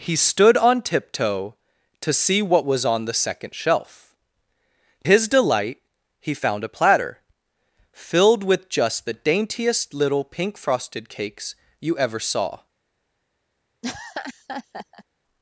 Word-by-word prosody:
He 170 - -3
stood 200 +9 +6
on 245 +1 +4
tiptoe 100 - -3 0.5
to 155 - -2
see 190 +8 +3
what 175 -7 +2
was 135 -2 0
on 115 -3 -1
the 115 - -5
second - - -2
shelf. - - -3 0.9
His 205 +4 +5
delight 265 +4 +1 0.4
he 150 - -5
found 105 -5 -3
a - - -8
platter - - +2 0.7
filled 200 +5 +3
with 185 -1 0
just 115 - -2
the 115 - -5
daintiest 215 - -1
little 140 -1 0
pink 175 +9 -7
frosted 125 -4 -5
cakes 105 -2 -9 0.3
you 165 +3 -3
ever 115 -3 -2
saw. 110 - -3
155 Hz, 115 wpm, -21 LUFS, -, 0.9 s, stood